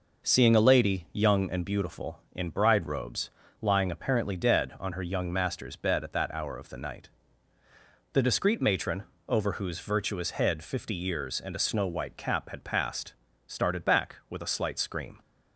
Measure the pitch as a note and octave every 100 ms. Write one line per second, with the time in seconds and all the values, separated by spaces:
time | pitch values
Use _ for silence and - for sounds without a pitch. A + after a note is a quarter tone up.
0 | _ _ - - A#2+ A2+ A2+ C3 G#2 F#2+
1 | - - G#2+ G2+ F#2+ F2+ F2 G2+ F2+ -
2 | D#2 - _ - F2 F#2 A2 G#2+ D#2 C#2+
3 | A#1+ A#1 - _ - _ G#2+ G2 F#2+ E2
4 | - B2 G2+ F#2 A#2+ F#2 C2 - F#2+ F2
5 | F2+ F#2+ F2+ F#2 F2+ - C2+ - G2 E2+
6 | - F2 D#2 D#2+ D2+ B1+ C#2 B1+ C#2+ A1
7 | - _ _ _ _ _ _ - - _
8 | _ C#3 B2 - G3 A3+ A#2+ F#2+ - F2
9 | - _ - A#2+ G2 - F#2 E2+ - G#2
10 | - F#2 F2 - A2+ D#2 - B2+ - F2+
11 | F2+ D#2+ C2+ - D2+ F#2 - G#2+ F#2+ E2
12 | C#2 - - F2 - D2 - G2+ B1 -
13 | - _ _ _ _ - F#2 F2+ - D3+
14 | - - _ F#2 E2+ - E2+ - - D#2+
15 | B1 - _ _ _